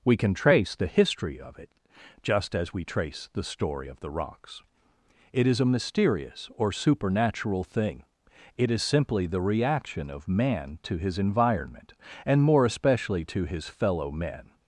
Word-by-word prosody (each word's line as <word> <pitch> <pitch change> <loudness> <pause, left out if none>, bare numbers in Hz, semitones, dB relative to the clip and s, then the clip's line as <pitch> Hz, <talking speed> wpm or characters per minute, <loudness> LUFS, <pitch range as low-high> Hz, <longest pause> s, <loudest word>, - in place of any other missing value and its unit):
We 120 -2 +5
can 100 -1 +2
trace 90 - +5
the - - -2
history 205 -3 +2
of - - -17
it, - - -18 0.5
just - - 0
as 85 0 -3
we 95 - -5
trace - - -5
the - - -4
story 70 -2 -5
of 65 -2 -16
the - - -9
rocks. - - -9 0.7
It 125 -1 +3
is 130 0 +3
a - - +4
mysterious 125 - 0
or 105 -5 0
supernatural 105 -6 +1
thing, 105 -2 -3 0.5
it 125 -1 +2
is 110 - 0
simply 120 -11 +2
the 95 +1 -2
reaction 105 - -1
of 70 +2 -12
man 95 - -1
to 95 - -4
his 95 0 -3
environment, 100 - 0 0.3
and 140 +1 +5
more 145 -3 +7
especially 110 - +1
to 95 -1 -3
his 85 -4 -7
fellow 70 - -2
men. 80 +3 -8
105 Hz, 165 wpm, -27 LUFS, 85-125 Hz, 0.7 s, more